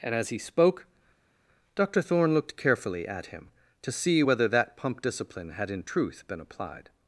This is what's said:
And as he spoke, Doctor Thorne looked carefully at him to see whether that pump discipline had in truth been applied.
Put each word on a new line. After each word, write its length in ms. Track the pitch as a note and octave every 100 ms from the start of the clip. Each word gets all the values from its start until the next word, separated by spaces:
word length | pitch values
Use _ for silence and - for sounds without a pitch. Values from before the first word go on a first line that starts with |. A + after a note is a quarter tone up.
And 140 | B2
as 140 | A#2 A2
he 80 | A2+
spoke, 500 | - - F3 F3+ - _ _ _ _ _ _ _ _
Doctor 280 | - G3 G3
Thorne 320 | D#3+ F3 E3
looked 220 | D#3 - -
carefully 500 | D3 A#2 G#2 F2 F#2+
at 200 | G2 -
him 220 | D#2+ - _ _ _
to 100 | -
see 300 | - F3+ E3
whether 280 | C#3 A#2+ A2+
that 280 | A#2+ A2+ -
pump 260 | C3+ A#2+
discipline 480 | B2+ - G2+ F#2+ E2
had 200 | D#2+ G2
in 140 | G2
truth 400 | - - G#2 - -
been 120 | F2
applied. 500 | D2+ - F2 - - _